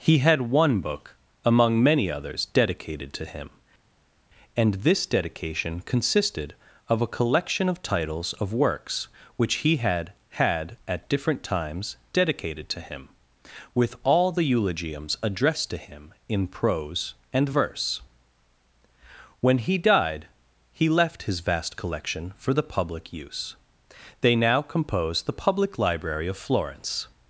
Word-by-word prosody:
He 160 -1 +7
had 140 -4 +4
one 140 - +4
book, 75 -2 -8 0.3
among 115 -1 +5
many 145 - +5
others, 70 -3 -4
dedicated 75 -3 0
to - - -6
him, - - -11 1.1
and 110 -3 +4
this 155 - +3
dedication 80 -1 -3
consisted 125 - +1 0.3
of 115 0 +2
a 120 - -2
collection 160 +9 +1
of 180 0 -3
titles 80 +1 -2
of 105 +1 -3
works 145 +4 0 0.3
which 115 - +2
he 160 +1 +3
had 90 - -2 0.3
had - - 0
at 90 -1 -5
different 140 0 0
times 90 +2 -4
dedicated 115 - -1
to - - -3
him, 70 -1 -12 0.6
with 120 0 +1
all 180 +1 +4
the 165 -5 +1
eulogiums 80 -9 -1
addressed 105 -4 +1
to - - -5
him 75 +1 -17
in 100 -4 -1
prose 80 -4 -2 0.2
and 135 +1 +3
verse. 145 +1 0 1.4
When 130 +1 +5
he 130 +11 0
died, 170 - +3 0.4
he 160 - +1
left 165 +1 +2
his 95 -5 -3
vast 85 -1 -2
collection 85 +3 -5
for 135 - 0
the 150 +1 0
public 85 -3 -4
use; - - -8 0.6
they 120 -1 +6
now 115 +4 +5
compose 145 - -1
the - - -5
public 200 0 +1
library 80 0 -1
of 95 - -5
Florence. - - -3
115 Hz, 135 wpm, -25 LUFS, -, 1.4 s, He